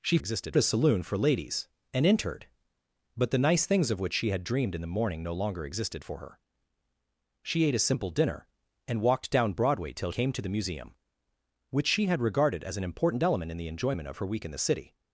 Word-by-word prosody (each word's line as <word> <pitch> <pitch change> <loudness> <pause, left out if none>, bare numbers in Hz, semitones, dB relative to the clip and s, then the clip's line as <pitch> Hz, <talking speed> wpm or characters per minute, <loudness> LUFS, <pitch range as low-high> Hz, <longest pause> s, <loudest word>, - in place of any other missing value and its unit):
She 170 - +3
existed 115 -8 -3
a - - +8
saloon - - +4
for - - -3
ladies, - - +1 0.3
and 130 +4 +3
entered; 210 +4 +2 0.7
but 125 -1 +1
the 130 -1 +3
nice 165 +3 +5
things 180 -11 +3
of 105 - -2
which 95 -2 -3
she 115 - +1
had 95 -3 -3
dreamed 125 -3 -1
in 85 - -5
the 85 +2 -7
morning 100 -7 -1
no 85 0 -4
longer 90 -3 -4
existed 70 - -5
for - - -9
her. - - -16 1.0
She 165 -1 +2
ate 145 -5 +2
a - - +1
simple - - +2
dinner, - - 0 0.4
and 115 -3 -2
walked 125 +3 +2
down 120 -6 +3
Broadway 90 - 0
till 85 - -5
came 120 +9 -1
to - - -4
the 95 - -6
Museum, 95 -7 -4 0.7
which 145 +2 0
she 210 -2 +4
had 175 -7 +1
regarded 140 +6 +2
as - - -5
an 100 - -4
important 120 - 0
element 85 -2 +1
in - - -8
the 85 -1 -7
enjoyment 80 - -3
of 70 - -11
her 95 - -4
week 110 +2 -4
in 80 - -8
the 70 - -11
city. - - -1
110 Hz, 220 wpm, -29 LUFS, 90-135 Hz, 1.0 s, a